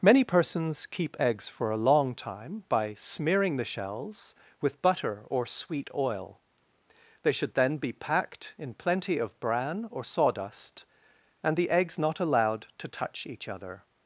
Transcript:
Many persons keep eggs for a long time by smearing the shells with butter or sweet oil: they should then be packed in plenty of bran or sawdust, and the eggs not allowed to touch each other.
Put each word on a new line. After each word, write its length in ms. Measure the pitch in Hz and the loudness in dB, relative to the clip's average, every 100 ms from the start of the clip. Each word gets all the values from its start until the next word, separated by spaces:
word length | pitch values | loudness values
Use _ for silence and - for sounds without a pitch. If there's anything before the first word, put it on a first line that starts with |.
Many 200 | 185 269 | 10 8
persons 640 | 254 180 - 175 160 151 - | 8 4 4 0 -2 -4 -6
keep 280 | - 160 - | -4 -4 2
eggs 280 | 127 110 - | 0 0 -6
for 220 | - 110 | -4 -2
a 80 | 110 | 2
long 380 | 120 147 135 | 6 6 4
time 480 | 120 113 98 117 214 - | -4 -10 -10 -10 -12 0
by 260 | 117 107 104 | 0 0 -6
smearing 600 | - - 151 196 196 139 | -6 -2 0 2 2 0
the 80 | |
shells 680 | 113 - 98 107 180 208 - - - _ | -4 -4 -6 -6 -8 -12 -16 -18 -20 _
with 220 | 143 - | -4 2
butter 400 | 185 180 123 104 107 | 0 2 -4 -6 -4
or 160 | 131 | -4
sweet 460 | 120 - - 156 - | -2 -8 -6 -8 -6
oil: 460 | - 135 101 92 104 _ _ _ _ _ _ - _ | -4 -2 -4 -8 -14 _ _ _ _ _ _ -20 _
they 100 | 160 | 0
should 220 | 131 131 | 0 0
then 240 | - 131 147 | 2 2 2
be 140 | 131 | -6
packed 640 | - - 160 - - - - | -6 -2 0 -2 -14 -18 -12
in 160 | 139 | -12
plenty 460 | - 175 185 185 151 | -4 -2 -2 0 -2
of 200 | 110 _ | -2 _
bran 480 | 120 117 135 185 226 | -2 0 -2 -6 -8
or 120 | 139 | -10
sawdust, 840 | 117 - 139 104 98 - - - - _ _ _ _ _ | -6 2 2 2 -8 -10 -18 -20 -20 _ _ _ _ _
and 140 | 156 160 | -2 0
the 120 | 175 | 2
eggs 280 | 175 175 - | 2 0 0
not 200 | 156 156 | -2 0
allowed 500 | 170 131 110 110 - - | 2 4 4 0 -8 -14
to 100 | |
touch 400 | 147 - 131 - | -14 -8 -8 -8
each 220 | - 113 - | -12 -12 -10
other. 380 | 95 95 92 _ _ | -10 -10 -14 _ _